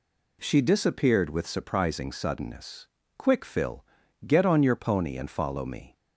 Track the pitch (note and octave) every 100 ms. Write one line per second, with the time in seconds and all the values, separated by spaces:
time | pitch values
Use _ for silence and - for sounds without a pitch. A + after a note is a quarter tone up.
0 | _ _ _ _ - D3 B2 G#3+ - -
1 | C3 A2 D#2+ D#2+ - F#2+ - G2 F2 D#2
2 | C#2 - E2 C2+ A#1+ A1+ - - - _
3 | _ - - C4 - - C2 A1 _ _
4 | _ _ G2 D#3 F#3+ D#3 C3+ A#2+ - G2
5 | D#2+ B1+ C2+ - D2 C#2 B1+ A1+ A#1 _
6 | _